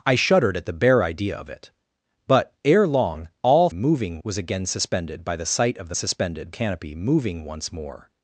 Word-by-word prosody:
I 135 - +4
shuddered 150 - +4
at 85 - -8
the 90 - -6
bare 125 +8 +5
idea 90 +4 -4
of - - -14
it. - - -16 0.6
But, - - +3
ere 200 +8 +6
long, 90 - -1
all 165 +8 +6
moving 125 - -2
was 105 +1 -6
again 95 -1 -5
suspended 85 -2 -3
by 85 -1 -4
the 85 - -8
sight 120 +7 +1
of 95 - -13
the 90 - -7
suspended 85 -1 -3
canopy 85 -8 -6
moving 100 - -2
once 75 +1 -8
more. 75 -4 -13
95 Hz, 190 wpm, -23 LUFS, 85-125 Hz, 0.6 s, ere